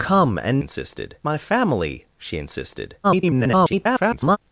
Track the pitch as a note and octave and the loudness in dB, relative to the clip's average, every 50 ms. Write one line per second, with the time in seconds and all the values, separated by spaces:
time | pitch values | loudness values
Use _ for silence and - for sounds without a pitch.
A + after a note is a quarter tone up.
0 | - - F#3+ G3 F3+ C3 G2 D2+ - G2+ C3 C3+ D3 - - - - - - - | 0 2 4 4 4 2 0 -2 -2 0 0 0 -2 -4 -8 -8 -8 -10 -10 -10
1 | G#1 - - _ - D3 D3+ D3 - - G#3 B3 B3+ F#3 B2+ F#2+ E2 D2 C2 B1+ | -12 -12 -12 _ -6 -4 -4 -4 -2 -2 0 0 2 2 2 0 0 -2 -4 -10
2 | _ _ _ _ - - - D#2 C#2+ C2+ - - B1+ - - - G1+ - - _ | _ _ _ _ -10 -8 -8 -8 -6 -8 -8 -8 -8 -8 -8 -10 -12 -12 -12 _
3 | - G3+ F#3+ F#3+ F#3+ F3 D3+ B2+ A#2+ C3 - F#3 F3+ - - G3 - A3+ B3+ - | 0 2 2 4 2 2 2 2 2 4 4 4 4 4 2 0 0 0 0 2
4 | - E3+ F3 - - B3 D4+ - _ _ | 0 0 0 0 2 2 2 2 _ _